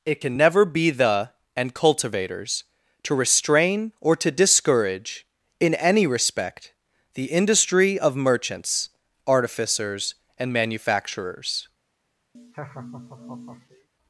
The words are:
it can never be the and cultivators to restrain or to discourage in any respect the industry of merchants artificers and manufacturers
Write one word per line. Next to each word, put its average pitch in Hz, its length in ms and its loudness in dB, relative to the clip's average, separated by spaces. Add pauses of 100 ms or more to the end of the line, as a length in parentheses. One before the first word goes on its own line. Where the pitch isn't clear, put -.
it 151 160 -4
can 127 200 -6
never 165 280 6
be 165 260 0
the 117 400 0 (260)
and 127 180 -4
cultivators 107 920 0 (380)
to - 120 -2
restrain 175 880 2
or 160 160 2
to - 120 -2
discourage 120 960 0 (360)
in 165 120 2
any 190 320 2
respect - 680 -4 (400)
the 131 120 -8
industry 190 720 2
of 135 200 0
merchants 120 720 -2 (360)
artificers 113 920 -2 (220)
and 127 140 -6
manufacturers 110 1160 -4 (2500)